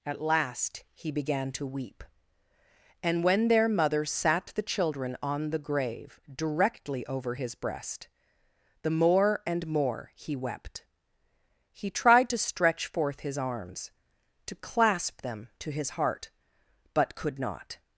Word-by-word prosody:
At 145 Hz, 0 st, -5 dB
last 155 Hz, -5 st, 0 dB
he 160 Hz, -2 st, -6 dB
began 140 Hz, -2 st, -2 dB
to 140 Hz, -, -4 dB
weep. 135 Hz, -1 st, -8 dB, 1.0 s
And 170 Hz, 0 st, +1 dB
when 195 Hz, +6 st, +5 dB
their 225 Hz, -1 st, +6 dB
mother 150 Hz, -7 st, +2 dB
sat 160 Hz, +3 st, +2 dB
the 215 Hz, -, -3 dB
children 150 Hz, -, -2 dB
on 145 Hz, +2 st, -2 dB
the 160 Hz, +1 st, -1 dB
grave, 145 Hz, -5 st, -4 dB
directly 155 Hz, -, -1 dB
over 130 Hz, -2 st, -4 dB
his 125 Hz, -2 st, -5 dB
breast, -, -, -6 dB, 0.8 s
the 155 Hz, -, 0 dB
more 185 Hz, +6 st, +5 dB
and 170 Hz, -1 st, -2 dB
more 145 Hz, -6 st, -1 dB
he 150 Hz, -, -6 dB
wept. 130 Hz, -3 st, -8 dB, 0.9 s
He 200 Hz, -, -6 dB
tried 240 Hz, +5 st, +7 dB
to 240 Hz, -, 0 dB
stretch 165 Hz, -5 st, +2 dB
forth 145 Hz, -4 st, -2 dB
his 145 Hz, -1 st, -5 dB
arms, 120 Hz, -9 st, -5 dB, 0.6 s
to -, -, -7 dB
clasp 215 Hz, -6 st, +2 dB
them 115 Hz, -3 st, -8 dB
to 155 Hz, -, -6 dB
his 150 Hz, -1 st, -3 dB
heart, -, -, -2 dB, 0.6 s
but -, -, +2 dB
could -, -, -5 dB
not. -, -, -6 dB
150 Hz, 140 wpm, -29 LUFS, 135-175 Hz, 1.0 s, tried